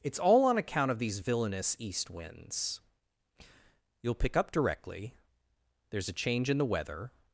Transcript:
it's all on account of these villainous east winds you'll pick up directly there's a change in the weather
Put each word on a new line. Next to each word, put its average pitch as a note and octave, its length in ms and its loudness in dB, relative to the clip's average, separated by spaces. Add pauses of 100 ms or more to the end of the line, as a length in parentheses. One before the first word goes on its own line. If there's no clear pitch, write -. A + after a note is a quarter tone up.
it's - 160 -6
all A3 260 8
on B3 120 4
account C#3 340 0
of A2+ 80 -2
these G#2+ 200 -2
villainous G#2 600 -2
east G#2+ 300 -6
winds E2 720 -8 (1200)
you'll A#2+ 140 -2
pick - 220 2
up G3 140 0
directly F#2+ 640 -2 (760)
there's G2 200 -4
a F#2+ 40 -8
change B2+ 360 0
in C#3 80 2
the C#3+ 80 2
weather E2 460 -4 (220)